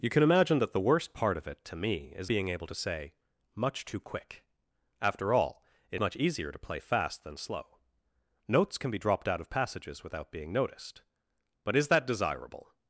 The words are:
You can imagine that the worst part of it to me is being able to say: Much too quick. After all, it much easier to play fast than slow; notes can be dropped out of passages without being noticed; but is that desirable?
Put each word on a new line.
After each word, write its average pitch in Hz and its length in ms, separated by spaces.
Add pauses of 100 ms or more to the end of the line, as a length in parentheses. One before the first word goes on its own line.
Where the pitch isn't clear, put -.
You 120 80
can 151 140
imagine 170 340
that 117 160
the 98 140
worst 156 260
part 98 240
of - 100
it 71 180
to - 100
me 82 400
is 92 160
being 101 180
able 87 220
to 95 80
say: 78 380 (420)
Much 120 280
too - 140
quick. - 480 (560)
After 101 320
all, 87 300 (260)
it 95 100
much 104 160
easier 131 360
to - 160
play 78 120
fast - 440
than 76 140
slow; - 400 (680)
notes 143 320
can 135 100
be 104 140
dropped 101 240
out 90 120
of 82 120
passages 92 520
without - 280
being 80 200
noticed; - 520 (600)
but 104 120
is 147 140
that 147 180
desirable? 73 640 (160)